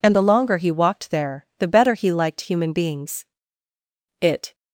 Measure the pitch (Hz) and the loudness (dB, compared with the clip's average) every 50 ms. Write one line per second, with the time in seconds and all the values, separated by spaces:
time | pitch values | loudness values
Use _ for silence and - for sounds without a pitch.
0 | - 208 202 196 196 202 208 240 262 247 196 175 175 175 160 160 170 175 202 _ | 4 4 4 4 4 4 4 2 2 0 -2 -2 0 -2 0 2 0 0 0 _
1 | - - - 156 147 135 135 139 _ _ _ _ 196 170 190 214 247 254 226 - | -8 -6 -4 -4 -4 -6 -8 -12 _ _ _ _ -4 2 4 4 4 4 0 0
2 | - 185 170 170 165 160 - - - - 185 170 170 160 151 170 170 165 151 143 | -2 -2 0 0 -2 -2 -4 -10 -8 -4 -4 -2 -2 -2 -2 -4 -4 -4 -6 -8
3 | 143 147 - - - _ _ _ _ _ _ _ _ _ _ _ _ _ _ _ | -10 -12 -14 -14 -16 _ _ _ _ _ _ _ _ _ _ _ _ _ _ _
4 | _ _ _ _ - 170 147 - - - _ _ _ _ | _ _ _ _ 0 0 0 -2 -8 -16 _ _ _ _